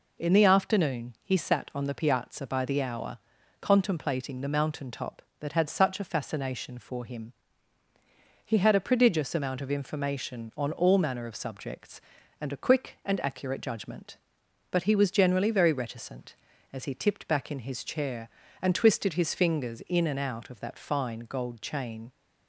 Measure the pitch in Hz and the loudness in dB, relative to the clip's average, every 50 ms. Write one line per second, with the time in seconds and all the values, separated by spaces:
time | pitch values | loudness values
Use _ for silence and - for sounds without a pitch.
0 | _ _ _ _ 175 170 180 208 214 190 185 196 - _ 220 202 165 139 131 120 | _ _ _ _ 2 4 6 8 8 8 6 6 4 _ 2 2 2 2 0 -4
1 | 117 123 - _ _ _ 190 180 - - 165 143 - - - 143 143 139 139 - | -6 -10 -12 _ _ _ 0 0 2 2 0 0 0 -6 -4 -2 -2 -2 -2 0
2 | 165 147 135 123 - _ - - 135 - 135 131 131 120 139 143 135 127 120 117 | 2 2 2 2 -2 _ -10 -10 -6 -4 -2 -2 0 0 0 -2 -2 -2 -4 -6
3 | 117 120 120 - _ _ _ _ _ _ _ _ - - 202 202 185 - 180 156 | -6 -8 -10 -12 _ _ _ _ _ _ _ _ 2 4 4 4 4 0 -4 -2
4 | - 156 131 131 - - 131 127 131 139 147 151 151 156 151 - 139 127 - - | -2 -2 -2 -2 -4 -6 -8 -6 -4 -2 0 0 0 0 -2 -6 -10 -12 -8 -6
5 | 123 - - - _ _ _ _ 156 143 - 170 160 147 - - 190 185 185 - | -8 -8 -8 -12 _ _ _ _ -10 -2 0 0 0 0 4 4 4 4 4 -6
6 | 196 - - 156 - - - 143 135 131 127 - - - 127 120 - - 127 123 | -8 -4 -4 -4 -2 -2 -4 -4 -2 -4 -4 -6 -8 -10 -12 -14 -10 -8 -8 -8
7 | 120 101 123 113 110 117 _ _ _ _ _ _ _ _ _ _ _ _ _ _ | -6 -8 -8 -10 -10 -12 _ _ _ _ _ _ _ _ _ _ _ _ _ _
8 | _ _ _ _ _ _ _ _ _ _ 220 202 180 220 208 196 - - 254 226 | _ _ _ _ _ _ _ _ _ _ 0 4 4 4 4 4 2 2 2 4
9 | 247 233 160 160 139 - - 156 143 131 131 127 139 131 143 143 139 - - 143 | 4 4 4 2 -2 -2 -2 -2 -2 -2 -4 -6 -4 -4 -4 -4 -4 -6 -4 -4
10 | 143 143 143 135 - - 127 117 113 110 _ - 143 143 151 - 180 180 196 196 | -2 -2 -2 -4 -6 -8 -8 -8 -10 -10 _ -4 -4 -2 0 2 4 4 4 4
11 | 170 139 127 123 117 117 110 - - 113 104 - - 120 - - - - - - | 2 0 -2 -6 -8 -10 -10 -6 -6 -8 -8 -6 -8 -10 -10 -10 -12 -20 -20 -20
12 | _ _ - - _ _ _ _ 151 139 139 - - - 262 254 - - - _ | _ _ -20 -20 _ _ _ _ -6 -6 -6 -4 4 4 4 4 4 -10 -20 _
13 | _ - 202 - - 139 - - - 131 135 135 - 135 117 107 - - 120 127 | _ -4 -2 0 -2 -4 -4 -6 -6 -6 -6 -4 -4 -6 -6 -6 -8 -10 -12 -12
14 | - - - _ _ _ _ _ _ _ _ _ _ _ - 180 - 202 214 196 | -12 -18 -20 _ _ _ _ _ _ _ _ _ _ _ -2 0 2 4 4 4
15 | 202 180 - - 190 180 180 185 196 220 214 208 175 165 151 127 120 - - 117 | 4 4 6 4 4 4 4 2 0 2 2 4 4 4 4 2 -4 -6 -8 -12
16 | - - 113 - - - - _ _ _ _ _ _ _ - 135 - 147 131 _ | -12 -12 -14 -16 -16 -20 -20 _ _ _ _ _ _ _ -10 -8 -6 -6 -6 _
17 | - 208 202 - - - 156 135 - - 143 139 107 135 127 - - - - 156 | 0 0 0 0 -2 0 0 0 0 -4 -8 -6 -6 -6 -8 -8 -8 -8 -4 -4
18 | 147 139 123 117 113 - _ _ - - - - - 185 175 - - 220 - - | -4 -4 -4 -6 -10 -14 _ _ -20 -20 -12 -2 0 0 2 6 6 4 4 6
19 | - 190 151 170 170 - - - 180 170 165 151 127 117 117 117 - _ 180 175 | -2 -2 0 0 -2 -2 0 2 2 2 2 0 -2 -4 -8 -10 -6 _ 0 2
20 | 170 156 139 139 139 135 117 117 117 - 123 - - 117 - - - - 151 143 | 2 2 0 -2 -4 -4 -4 -6 -10 -12 -12 -10 -10 -10 -10 -12 -6 -2 -2 -2
21 | 131 120 113 113 117 113 - 131 123 123 120 113 - - - 143 131 117 113 110 | 0 -2 -4 -8 -10 -6 -6 -4 -4 -4 -8 -10 -10 -6 -6 -6 -4 -6 -8 -10
22 | 113 123 _ _ _ _ _ _ _ | -12 -14 _ _ _ _ _ _ _